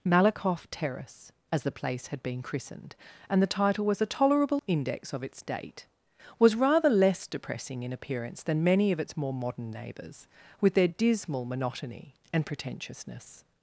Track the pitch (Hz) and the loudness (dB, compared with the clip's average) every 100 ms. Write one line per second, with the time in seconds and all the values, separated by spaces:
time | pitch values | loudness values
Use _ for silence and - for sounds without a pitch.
0 | 180 175 196 - 196 170 - - 147 127 | 6 6 6 4 -2 -2 -6 -6 -6 -6
1 | 135 - - _ _ 151 - - 139 127 | -14 -18 -20 _ _ -2 -2 -4 -6 -6
2 | - 139 127 127 - 139 - - - - | -6 -8 -6 -6 -6 -6 -8 -14 -16 -20
3 | - - - 196 190 196 202 202 208 202 | -20 -20 0 2 4 2 0 2 0 0
4 | 214 - 277 285 285 285 - 160 127 - | -2 2 4 4 2 0 0 0 0 -6
5 | - 131 131 - - 123 - - - _ | -8 -8 -8 -10 -8 -8 -8 -16 -20 _
6 | _ _ - - 233 220 269 320 311 208 | _ _ -20 6 6 6 4 4 6 6
7 | 190 180 - - - 120 - 127 123 127 | 4 2 -6 -8 -6 -8 -8 -8 -8 -8
8 | - 127 120 - - 156 170 190 208 165 | -6 -6 -6 -8 -2 2 4 4 2 0
9 | - - 139 131 123 123 113 110 117 - | -4 -4 -4 -4 -6 -6 -10 -8 -10 -12
10 | - - - _ - - 196 190 180 165 | -14 -16 -20 _ -20 0 2 4 2 2
11 | 226 220 - 135 123 127 127 - 127 113 | 2 2 -2 -6 -4 -4 -4 -6 -10 -12
12 | 143 _ _ 165 151 143 123 - - - | -16 _ _ -2 -2 -6 -8 -10 -12 -14
13 | - 120 - - _ _ | -14 -14 -16 -20 _ _